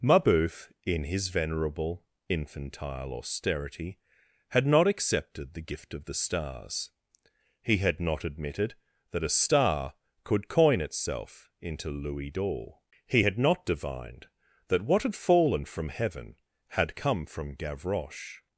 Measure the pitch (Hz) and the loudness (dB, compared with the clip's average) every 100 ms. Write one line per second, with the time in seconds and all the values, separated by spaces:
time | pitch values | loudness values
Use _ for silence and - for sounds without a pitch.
0 | 123 180 131 82 82 - - _ - 85 | 6 6 8 6 4 -2 -20 _ -2 -2
1 | 73 95 92 90 80 80 78 76 80 85 | 0 -2 -2 -2 0 0 -2 -2 -4 -6
2 | _ _ _ 87 73 73 69 - 71 65 | _ _ _ -4 -2 -8 -10 -8 -8 -8
3 | 67 60 - - 101 78 71 - 85 - | -8 -8 -6 -4 -2 -2 -4 -8 -10 -10
4 | _ _ _ _ _ 127 135 151 185 202 | _ _ _ _ _ 0 4 4 4 2
5 | - 87 - - 69 87 78 71 - 80 | 0 0 -2 -10 -10 -10 -10 -12 -10 -12
6 | 71 - - 87 73 64 50 - - _ | -6 -4 -2 -2 -4 -10 -8 -8 -8 _
7 | _ _ _ _ _ _ - 104 95 80 | _ _ _ _ _ _ 0 2 2 2
8 | 85 78 82 73 73 85 110 - _ _ | -2 0 -4 -6 -8 -4 -4 -6 _ _
9 | _ 87 78 - - 147 120 76 67 _ | _ -4 2 4 6 4 4 0 -4 _
10 | _ _ - 104 - - 160 110 76 - | _ _ -2 -2 2 4 4 4 0 -2
11 | - 64 50 - _ _ 85 76 80 71 | -2 -4 -8 -16 _ _ -8 -6 -6 -6
12 | 73 71 71 90 98 67 57 - _ _ | -6 -6 -6 -4 -2 -4 -8 -18 _ _
13 | _ 123 101 101 139 180 - 80 71 64 | _ 4 4 4 2 2 -2 -2 -4 -8
14 | 60 64 - _ _ _ _ 90 113 196 | -12 -16 -20 _ _ _ _ 0 2 2
15 | 247 - - 175 156 80 69 - 78 - | 0 -4 4 6 6 2 -4 -6 -6 -4
16 | 117 65 55 - _ _ _ - 82 - | -4 -4 -14 -18 _ _ _ -2 -2 0
17 | 139 104 76 - 73 69 78 71 87 98 | -2 0 -4 -8 -10 -6 -8 -6 -4 -4
18 | 69 - - - _ | -4 -12 -14 -16 _